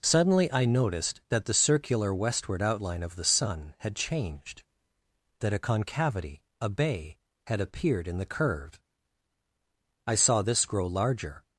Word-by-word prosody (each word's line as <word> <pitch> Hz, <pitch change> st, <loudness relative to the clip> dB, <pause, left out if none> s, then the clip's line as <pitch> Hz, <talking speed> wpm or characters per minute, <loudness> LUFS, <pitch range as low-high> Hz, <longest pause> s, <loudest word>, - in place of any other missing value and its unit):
"Suddenly 180 Hz, 0 st, +5 dB
I 130 Hz, -1 st, +2 dB
noticed 115 Hz, -9 st, 0 dB
that 115 Hz, -4 st, 0 dB
the 115 Hz, -, -3 dB
circular 120 Hz, -4 st, +4 dB
westward 100 Hz, -1 st, -2 dB
outline 100 Hz, -5 st, -2 dB
of 85 Hz, 0 st, -9 dB
the 85 Hz, -, -10 dB
sun 80 Hz, -3 st, +2 dB
had 110 Hz, -2 st, -7 dB
changed; 95 Hz, -, -5 dB, 0.8 s
that 105 Hz, -1 st, -1 dB
a 100 Hz, -, -1 dB
concavity, 110 Hz, -, -3 dB, 0.2 s
a 110 Hz, -, -3 dB
bay, 100 Hz, -, -3 dB, 0.3 s
had -, -, -2 dB
appeared 90 Hz, 0 st, -2 dB
in 90 Hz, 0 st, -6 dB
the 95 Hz, -, -4 dB
curve. 80 Hz, -, -3 dB, 1.3 s
I -, -, +1 dB
saw -, -, +6 dB
this 120 Hz, 0 st, +3 dB
grow 100 Hz, -4 st, -2 dB
larger. 95 Hz, -, -3 dB
105 Hz, 145 wpm, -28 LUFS, 85-125 Hz, 1.3 s, saw